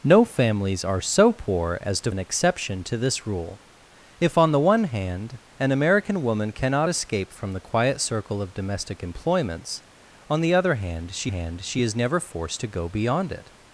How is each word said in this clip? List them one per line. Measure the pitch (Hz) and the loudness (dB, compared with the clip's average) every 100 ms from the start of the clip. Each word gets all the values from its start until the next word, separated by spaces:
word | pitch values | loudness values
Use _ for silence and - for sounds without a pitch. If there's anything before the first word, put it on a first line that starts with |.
No | 139 202 | 8 8
families | 233 - 120 104 98 95 | 6 2 2 2 0 -2
are | 92 95 | 0 -2
so | - - 226 | 0 4 4
poor | 220 - 90 85 87 | 4 -2 0 0 -2
as | - 98 | -2 -2
to | - | -2
an | 98 | -4
exception | 92 - 175 - - 95 | -4 0 0 0 -8 -8
to | 90 117 | -6 -2
this | 131 - 110 | -2 -2 -4
rule. | 95 82 98 - - - - - - | -6 -6 -12 -20 -20 -20 -20 -20 -2
If | 170 - | 2 4
on | 160 | 4
the | 147 | 6
one | 165 226 | 4 4
hand | 196 113 92 90 113 127 - - | 2 -2 -4 -4 -8 -14 -20 -2
an | 135 | 0
American | 135 151 202 - 196 | 2 4 2 2 -2
woman | 123 107 107 | 0 0 -2
cannot | - 131 139 165 | -2 0 2 0
escape | 170 - 107 95 | -2 -2 -2 -4
from | - 101 | -6 -6
the | 95 | -6
quiet | - 113 123 - | -2 2 2 0
circle | - 113 - 101 | -2 -4 -4 -4
of | 98 | -4
domestic | 98 98 98 - 98 | -6 -4 -6 -6 -8
employments, | 90 - 160 180 117 82 - - - - - - - | -10 -6 -2 0 0 -6 -10 -14 -14 -20 -20 -20 -4
on | 151 | 0
the | 165 | 4
other | 180 185 127 | 4 2 0
hand | 92 82 87 | -2 -6 -8
she | 95 - | -6 -4
hand | 92 82 87 | -4 -6 -8
she | - 127 | -6 -2
is | 120 113 | 0 0
never | 120 170 | 0 -2
forced | - 82 82 - | -4 -8 -6 -6
to | 113 | -6
go | 98 85 | -4 -4
beyond | 104 113 151 185 | -2 0 0 -2
it. | - - - - | -8 -14 -20 -20